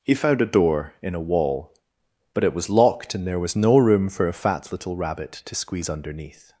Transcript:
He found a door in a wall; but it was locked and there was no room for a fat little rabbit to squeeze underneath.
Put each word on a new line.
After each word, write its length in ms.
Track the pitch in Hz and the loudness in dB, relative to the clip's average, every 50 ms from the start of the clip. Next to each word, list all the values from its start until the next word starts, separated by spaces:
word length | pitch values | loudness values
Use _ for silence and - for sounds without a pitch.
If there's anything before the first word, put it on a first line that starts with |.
| _ | _
He 120 | - 131 | 0 0
found 260 | - - 151 143 123 | 2 2 0 2 2
a 40 | 117 | 0
door 480 | 104 - 101 87 82 78 76 76 - _ _ | 2 4 4 4 4 2 0 -4 -6 _ _
in 120 | - 92 87 | -10 -8 -8
a 60 | 85 | -6
wall; 540 | 82 82 87 85 78 69 67 67 - - _ _ _ _ _ _ _ _ _ _ _ _ _ | -4 -2 0 0 0 0 -2 -6 -8 -14 _ _ _ _ _ _ _ _ _ _ _ _ _
but 100 | - 101 | 0 0
it 100 | 90 71 | 0 0
was 160 | 85 82 - | -2 -4 2
locked 440 | 101 113 120 123 - - - - - | 4 6 6 6 4 0 -10 -10 -8
and 140 | 98 90 | -6 -6
there 120 | 92 90 90 | -4 -4 -4
was 160 | 87 87 - | -4 -2 -2
no 220 | 107 107 113 123 | 2 4 6 6
room 320 | 139 127 110 107 98 98 98 | 6 6 6 4 4 2 -2
for 180 | - - 95 | -2 -2 -2
a 60 | 85 90 | -2 -2
fat 380 | - - 104 92 73 - - | -2 -2 -2 -2 -2 -6 -10
little 240 | - 87 - 92 90 | -12 -10 -8 -8 -6
rabbit 360 | 90 87 80 78 78 78 - - - _ | -6 -6 -6 -6 -8 -10 -14 -14 -18 _
to 80 | - - | -12 -10
squeeze 360 | - - - 95 90 82 - | -10 -8 -8 -8 -6 -6 -6
underneath. 600 | 80 76 73 76 76 78 78 73 - - - _ _ _ | -8 -8 -8 -10 -10 -10 -12 -14 -16 -20 -20 _ _ _